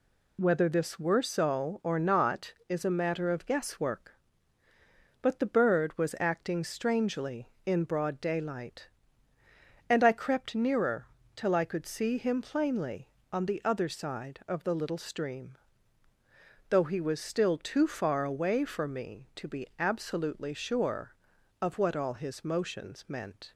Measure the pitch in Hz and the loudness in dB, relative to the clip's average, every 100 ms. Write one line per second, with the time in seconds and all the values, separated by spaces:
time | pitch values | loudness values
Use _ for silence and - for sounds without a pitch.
0 | _ _ _ - 180 165 175 165 160 - | _ _ _ 0 2 6 4 4 0 -4
1 | 156 220 254 - 156 135 139 202 170 165 | 2 2 2 0 2 2 -2 -4 -2 0
2 | 170 196 120 - - - _ 180 196 175 | 4 4 4 0 -10 -20 _ -2 0 0
3 | 175 175 175 175 - 277 - - 143 110 | 0 0 -2 -2 -2 -4 -4 -4 -4 -4
4 | - _ _ _ _ _ _ _ _ _ | -12 _ _ _ _ _ _ _ _ _
5 | _ _ 254 - 226 226 240 175 156 - | _ _ -2 0 2 4 6 4 2 -2
6 | 160 - 170 165 - 175 160 - 233 226 | -2 0 -2 0 -2 -4 -4 -4 0 2
7 | 220 160 135 117 120 _ - 180 165 156 | 2 -2 -6 -8 -14 _ 0 2 2 0
8 | 151 139 170 160 156 131 120 - - _ | 0 -2 -2 -2 -4 -8 -10 -14 -20 _
9 | _ _ _ _ _ - - - _ 233 | _ _ _ _ _ -20 -20 -20 _ 6
10 | 233 226 - 262 - 220 240 269 151 113 | 6 6 0 0 0 0 2 4 2 0
11 | - - _ - 208 175 165 165 - - | -6 -20 _ -4 2 2 2 -4 -6 -4
12 | 226 240 254 254 - 302 302 240 139 104 | -2 0 0 -2 -2 -2 0 0 -4 -6
13 | - _ _ 185 185 202 220 214 170 - | -14 _ _ -4 -2 0 0 0 -2 -4
14 | 156 123 131 139 - 175 180 165 151 170 | -6 -6 -10 -14 -6 -4 0 -2 -2 -4
15 | - - 147 131 123 131 _ _ _ _ | -6 -6 -6 -8 -14 -20 _ _ _ _
16 | _ _ _ _ - - _ 190 160 190 | _ _ _ _ -20 -20 _ 2 4 0
17 | 156 156 - - 202 160 - 277 311 - | 0 -2 -4 2 2 2 0 2 2 2
18 | 165 139 143 139 170 233 285 - 147 131 | 0 2 0 0 0 0 -2 -4 -4 -4
19 | 117 104 135 - 156 139 - - 175 220 | -8 -14 -16 -12 -8 -8 -10 -2 0 0
20 | - 175 156 - 147 147 - 240 160 110 | -4 -2 -2 -4 -8 -8 -2 0 0 -2
21 | 120 _ _ _ _ _ 180 185 190 156 | -8 _ _ _ _ _ -4 0 0 0
22 | 135 117 143 - 156 165 180 - - - | -4 -4 -8 -8 -4 -4 -4 -8 -12 -16
23 | - 135 101 101 - | -10 -8 -8 -12 -20